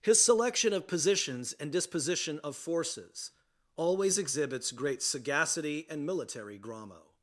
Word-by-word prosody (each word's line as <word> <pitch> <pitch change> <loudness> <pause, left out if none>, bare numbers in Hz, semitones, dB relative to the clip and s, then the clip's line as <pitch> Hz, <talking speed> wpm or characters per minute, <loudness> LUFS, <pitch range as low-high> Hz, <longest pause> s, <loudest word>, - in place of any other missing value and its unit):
His 220 +1 +7
selection 230 -1 +5
of 190 - -3
positions 165 - +1
and 150 0 -9
disposition 170 -2 -1
of 145 -2 -8
forces 165 0 -5 0.4
always 185 +4 +2
exhibits 140 -8 -2
great 130 +1 -4
sagacity 150 +2 0
and 150 -2 -6
military 105 - -6
gramo. 110 -4 -16
155 Hz, 125 wpm, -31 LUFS, 140-185 Hz, 0.4 s, His